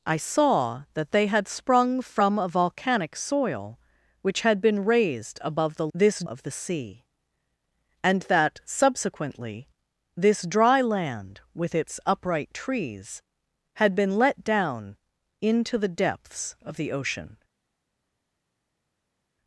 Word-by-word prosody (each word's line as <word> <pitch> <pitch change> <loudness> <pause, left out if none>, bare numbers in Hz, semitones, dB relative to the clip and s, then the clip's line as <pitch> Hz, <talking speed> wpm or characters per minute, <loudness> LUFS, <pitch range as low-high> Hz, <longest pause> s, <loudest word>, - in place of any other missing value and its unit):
I 160 - +1
saw 195 - +2
that 155 -1 -4
they 210 0 +4
had 205 -1 +1
sprung 250 +2 +2
from 205 -3 +1
a 185 - -1
volcanic 180 - 0
soil 155 - -3 0.4
which 195 0 0
had 225 -3 +4
been 205 -1 +2
raised 205 - +1
above 155 0 -2
the 160 -1 -3
this 200 0 +3
of 125 -1 -12
the 145 - -8
sea, 125 - -7 1.0
and 185 0 +3
that 155 -3 +2
subsequently 145 - -2 0.5
this 200 -1 +3
dry 230 +8 +6
land, 140 - -3
with 170 +1 -5
its 160 - -2
upright 180 -6 -1
trees, 125 - -6 0.5
had 210 -3 +3
been 200 -1 +1
let 255 -4 +3
down 140 - -1 0.4
into 230 +3 +1
the 210 -1 0
depths 180 0 -4
of - - -13
the - - -5
ocean. - - -5
190 Hz, 125 wpm, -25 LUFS, 150-220 Hz, 1.0 s, dry